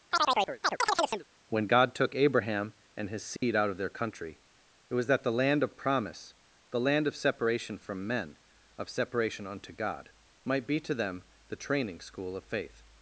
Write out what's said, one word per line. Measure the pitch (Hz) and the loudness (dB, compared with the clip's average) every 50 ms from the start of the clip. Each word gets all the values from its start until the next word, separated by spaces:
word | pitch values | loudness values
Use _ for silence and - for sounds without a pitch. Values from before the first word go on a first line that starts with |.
| _ _ - 339 302 277 254 214 196 - 135 110 - - - - 440 - 392 - 320 - - 214 - _ _ _ _ _ | _ _ 0 2 2 4 4 2 2 0 -2 -4 -2 -4 0 0 0 2 2 2 2 0 0 -6 -6 _ _ _ _ _
When | 113 110 107 | 2 2 4
God | 98 117 123 131 123 - | 6 8 8 6 6 4
took | - 135 - - | 0 0 0 4
Abraham | 127 139 147 127 123 98 113 107 101 104 110 - _ _ _ _ | 4 4 6 6 4 2 2 -2 -2 -2 -4 -8 _ _ _ _
and | - 104 95 | -8 -6 -6
his | 110 101 - | -6 -8 -8
seed | - - - 131 120 104 | -8 -6 -2 0 2 2
out | 107 107 101 | 2 2 2
of | 95 | 0
their | 87 98 87 | -2 -4 -6
country, | - - 120 110 - - 87 80 76 - _ _ _ _ _ _ _ _ _ _ | -4 -4 -6 -6 -4 -8 -12 -12 -12 -16 _ _ _ _ _ _ _ _ _ _
it | 123 | -2
was | 123 120 | -2 2
that | 117 135 127 - | 2 2 2 2
the | 123 | 0
land | 113 120 131 139 147 147 135 | 2 2 4 4 4 2 2
of | - - | -2 -2
promise, | - - 135 139 131 107 87 76 - - - - _ _ _ _ _ _ _ | -4 -2 0 0 0 0 -4 -8 -14 -18 -20 -20 _ _ _ _ _ _ _
the | - 120 | -2 0
land | 123 139 143 151 151 | 2 2 2 2 2
of | 143 - | 0 -2
separation | - - 143 - - 120 117 117 120 - - 107 | 0 -2 -2 0 2 0 0 0 0 -2 -6 -10
from | 92 - - 101 95 95 | -10 -8 -8 -8 -6 -4
men, | 104 123 117 92 76 73 _ _ _ _ _ _ _ _ | -4 -4 -4 -4 -6 -12 _ _ _ _ _ _ _ _
of | - 104 - | -10 -10 -6
separation | - - 120 - - 120 113 107 - - 104 | -2 -4 -4 0 0 0 0 0 -2 -6 -10
unto | 95 101 92 - - | -10 -10 -10 -12 -16
God, | 85 - 110 101 85 69 65 - - _ _ _ _ _ _ | -8 -4 -4 -4 -4 -6 -10 -18 -20 _ _ _ _ _ _
might | 127 135 135 120 | -2 -2 -2 0
be | 131 147 - | -2 -4 -4
to | - - 147 | -2 -4 -2
them | 117 107 98 90 90 - _ _ _ _ | -2 -2 -4 -4 -8 -12 _ _ _ _
the | _ 110 | _ -12
training | - - - 139 143 127 104 85 82 | -12 -4 -2 -2 -2 -2 -4 -8 -10
school | - - - - 95 92 92 | -16 -14 -10 -8 -8 -6 -8
of | 95 - | -8 -8
faith. | - - 107 85 - - - - - - - | -6 -6 -6 -6 -8 -14 -20 -20 -20 -20 -20